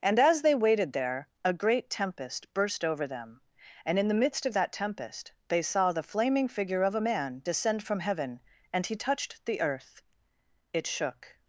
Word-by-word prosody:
And 200 +3 +4
as 305 +5 +7
they 305 -1 +6
waited 220 - +3
there 130 +1 -2 0.2
a 185 - +4
great 220 +7 +1
tempest 180 -10 -4
burst 200 -2 0
over 155 -2 0
them, 120 -3 -10 0.4
and 165 +4 +2
in 200 - +3
the 210 - +2
midst 270 +4 +2
of 255 - -3
that 190 -2 +2
tempest 205 0 -6 0.2
they 170 0 +2
saw 185 +2 +3
the 165 -2 -2
flaming 260 - +2
figure 190 -5 -2
of 195 +2 +2
a 220 - +1
man 140 - -2
descend 215 +5 0
from 210 -3 -2
heaven, 150 -11 -3 0.3
and 180 0 0
he 220 - -3
touched 275 +6 -3
the - - -2
earth - - -3 0.7
it - - -1
shook. - - -4
200 Hz, 190 wpm, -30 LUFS, 165-225 Hz, 0.7 s, as